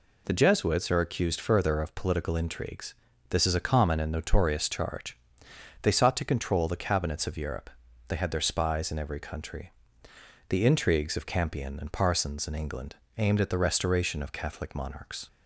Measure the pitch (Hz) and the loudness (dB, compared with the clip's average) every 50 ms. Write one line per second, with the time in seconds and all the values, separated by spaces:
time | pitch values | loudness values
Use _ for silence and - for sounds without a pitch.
0 | _ _ _ _ _ - 90 87 131 180 208 - - 85 80 87 - - 90 85 | _ _ _ _ _ -4 2 4 6 6 4 4 2 2 0 0 2 2 2 2
1 | 85 85 - - 90 85 - - - - 113 101 85 78 78 76 78 - _ - | 2 0 0 -2 0 0 0 -4 0 2 2 4 4 2 0 0 -2 -4 _ -2
2 | - 92 87 87 - - 82 82 82 82 - - - - 85 - - - - _ | 0 0 0 0 0 -2 -2 -2 -2 -4 -6 -8 -8 -10 -10 -12 -14 -16 -16 _
3 | _ _ _ _ _ _ - 90 - 95 87 87 - - - 127 107 85 82 78 | _ _ _ _ _ _ 0 0 2 2 0 0 0 2 4 4 6 4 4 0
4 | 78 78 78 80 - - - 104 90 78 76 76 - - - - 82 - - - | 0 -2 -2 -4 4 6 6 6 6 4 0 -2 -4 -4 -4 -4 -4 -4 -4 -8
5 | - - - _ _ _ _ _ - - - - - - - - - 104 98 - | -10 -12 -14 _ _ _ _ _ -20 -20 -20 -20 -20 -20 -18 -2 0 0 4 4
6 | 127 127 - - 127 - 135 117 - - 101 87 82 80 87 - - - 104 95 | 4 4 4 0 -2 0 0 -2 0 0 2 2 2 0 -2 -4 -2 0 0 0
7 | 87 82 76 - - 90 87 82 73 71 64 50 - - - - - - - - | 0 -2 -4 -4 -4 -6 -4 -4 -6 -6 -6 -8 -10 -14 -20 -20 -20 -20 -20 -20
8 | - - 80 78 92 82 78 78 - - - 85 80 80 80 80 82 - 80 78 | -8 -6 -4 -4 -2 -2 -2 -2 -2 -2 0 0 0 0 0 -2 -2 -4 -4 -6
9 | 76 76 73 73 - - - 78 76 - - 76 76 - _ _ _ _ _ _ | -4 -6 -6 -8 -8 -10 -10 -10 -10 -10 -12 -12 -12 -14 _ _ _ _ _ _
10 | - - - - - - - - _ _ 95 92 104 127 156 143 - - 82 78 | -20 -20 -20 -20 -20 -20 -20 -20 _ _ 0 4 6 4 4 4 4 2 2 2
11 | 76 76 - 82 - - - 92 85 80 - 73 67 69 69 73 73 76 - - | 2 -2 -6 -6 -6 -2 -2 0 0 0 -2 -6 -6 -6 -8 -8 -8 -8 -2 0
12 | 98 90 85 - - 71 71 76 - - 76 78 78 71 - 64 67 - - _ | 2 2 2 0 -2 -4 -6 -6 -6 -6 -4 -4 -4 -6 -6 -8 -10 -12 -14 _
13 | _ _ _ - 107 101 104 104 98 - - 90 90 82 - - - 90 90 90 | _ _ _ -2 2 2 2 2 2 0 2 2 2 2 2 0 0 2 2 2
14 | 87 - - 76 73 69 - - - 76 - - 78 - - 69 67 67 69 69 | 2 0 -4 -4 -6 -8 -8 -8 -8 -8 -6 -8 -10 -8 -6 -6 -6 -6 -8 -12
15 | - _ - - - - _ _ _ | -12 _ -12 -14 -14 -16 _ _ _